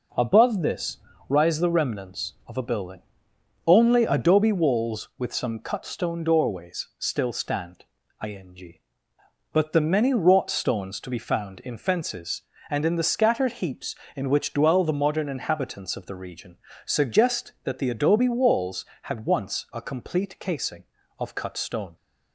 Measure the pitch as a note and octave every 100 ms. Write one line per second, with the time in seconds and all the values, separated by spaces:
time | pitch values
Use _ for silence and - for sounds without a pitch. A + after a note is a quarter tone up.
0 | _ - A#2 G#3 B3 G#3 D3 F#2 - -
1 | - _ - C#3+ D#3+ D#3 E3+ E3+ C#3 G#2
2 | F#2+ F#2+ - _ - A#2 A#2+ A2+ F2+ F#2+
3 | _ _ _ _ _ _ - G3 A#3 A#3+
4 | G3 C#3+ E3 G3 A3 G3 D#3 A#2+ A#2 A2
5 | - _ B2 - A#2+ A2+ - G3 - -
6 | F3 E3+ D#3+ D#3+ C3 F#2 F2 - - _
7 | - - B2+ - - A2 F2 F2+ - _
8 | _ _ G#2+ G2 F#2+ F2+ F2 E2+ _ _
9 | _ _ _ _ _ D#3 D3+ D#3+ D3+ F#3+
10 | B3 B3 E3+ F#3+ F#3+ - - A2 F#2+ -
11 | - B2 - A#2+ G2+ F#2+ B2+ A#2 - F3+
12 | - F2+ F2 - _ _ - D3 D#3+ E3+
13 | E3 - G#3+ A#3 C4 - E3 B2 - -
14 | - - C#3 C#3+ - C#3+ D#3 F3+ D#3+ C#3+
15 | D3 D3+ D3 C3+ - D3 C3 - F#2+ -
16 | F#2+ F#2 F#2 E2+ F#2 - _ - - -
17 | C3+ D3 B3 - - _ - B2+ B2+ A2
18 | D3 G#3 B3 A#3+ B3+ A2 F#2 F#2+ - -
19 | - A#2 A#2 E3+ F#2+ - - A#2 - C3
20 | - F3 G3+ - - D3+ - F2 _ _
21 | _ _ A#2+ - G2 - - A#2 F#2+ E2
22 | _ _ _